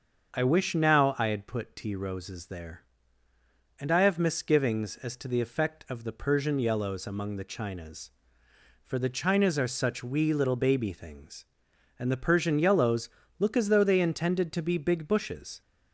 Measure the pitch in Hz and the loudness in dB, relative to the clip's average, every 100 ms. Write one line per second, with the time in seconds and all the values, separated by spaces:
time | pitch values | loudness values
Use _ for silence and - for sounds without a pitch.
0 | _ _ _ - 127 170 - 165 156 151 | _ _ _ 0 2 2 2 0 4 6
1 | 139 131 110 107 - 120 - - 110 98 | 4 2 0 -2 -4 -8 -8 -10 -6 -4
2 | 95 95 90 90 - 90 85 82 _ _ | -4 -6 -8 -12 -10 -12 -12 -14 _ _
3 | _ _ _ _ _ _ _ - 143 170 | _ _ _ _ _ _ _ -10 0 4
4 | 196 165 165 - - 151 131 110 107 - | 4 2 -2 -2 2 2 4 0 -4 -6
5 | 123 - 127 123 117 - 160 - - 123 | -10 -10 -2 -2 -2 -2 -2 -4 -12 -8
6 | 113 - - 143 143 143 113 110 101 95 | -8 -6 0 0 0 0 0 0 -2 -4
7 | - 101 104 101 95 - 104 90 80 78 | -6 -6 -4 -6 -8 -8 -8 -8 -12 -14
8 | - _ _ _ _ _ _ _ _ 127 | -18 _ _ _ _ _ _ _ _ -4
9 | 127 123 175 196 196 147 123 - 123 117 | -4 -2 0 2 2 2 -2 0 -2 -4
10 | 120 143 156 151 127 123 135 135 107 87 | -6 -2 0 2 0 2 2 2 0 -6
11 | 85 71 73 - _ _ _ _ _ _ | -14 -16 -18 -20 _ _ _ _ _ _
12 | 127 127 - 170 160 151 170 196 120 117 | -4 -2 2 2 2 2 4 4 4 2
13 | - _ _ _ 208 247 208 208 196 185 | -2 _ _ _ 0 2 4 4 6 4
14 | 170 156 170 180 170 - 160 175 147 170 | 2 0 0 0 -2 -2 -2 0 0 -2
15 | 151 208 - 76 - - _ _ _ | 0 -2 -2 -10 -12 -18 _ _ _